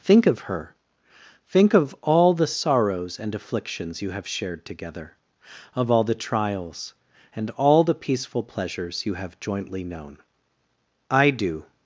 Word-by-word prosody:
Think 220 +4 +7
of - - +4
her; - - -8 0.7
think 200 +3 +5
of 160 -10 +4
all 170 +4 +6
the 165 -2 +1
sorrows 110 - 0
and 110 -1 -6
afflictions 85 -5 -7
you 100 - -4
have 100 -1 -9
shared 85 -5 -6
together; - - -12 0.6
of 125 -1 0
all 115 -1 +5
the 115 +1 -1
trials, 100 -7 -4 0.4
and 110 0 -5
all 145 +6 +6
the 165 0 +2
peaceful 130 -3 -3
pleasures, 90 -5 -6
you 105 - -2
have 90 -1 -10
jointly 95 -2 -6
known.' 80 -5 -12 0.9
'I 135 +2 +6
do. 95 - -4
110 Hz, 145 wpm, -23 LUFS, 90-140 Hz, 0.9 s, Think